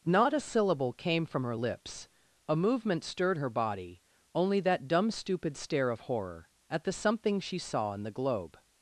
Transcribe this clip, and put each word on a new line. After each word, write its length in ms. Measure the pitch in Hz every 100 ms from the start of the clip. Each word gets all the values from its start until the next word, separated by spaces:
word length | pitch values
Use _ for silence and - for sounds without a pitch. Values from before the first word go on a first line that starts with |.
Not 280 | 165 180 262
a 60 | 294
syllable 560 | - 226 202 147 127
came 320 | - 180 165 160
from 180 | 143
her 120 | 123
lips, 540 | 113 120 90 - - - _ _ _ -
a 80 | 156
movement 480 | 196 254 214 165
stirred 340 | - - 185 170
her 120 | 139
body, 520 | 117 113 98 90 90 _ _ _
only 260 | 160 185 202
that 280 | 180 180 135
dumb, 220 | 165 220
stupid 480 | - - 180 165 139
stare 320 | - 147 127
of 120 | 113
horror, 480 | - 120 92 82 - _ _
at 140 | 156
the 80 | -
something 480 | 185 214 226 214 202
she 180 | - 180
saw 360 | - 131 107
in 100 | 101
the 80 | 107
globe. 460 | 107 135 110 82 - _ _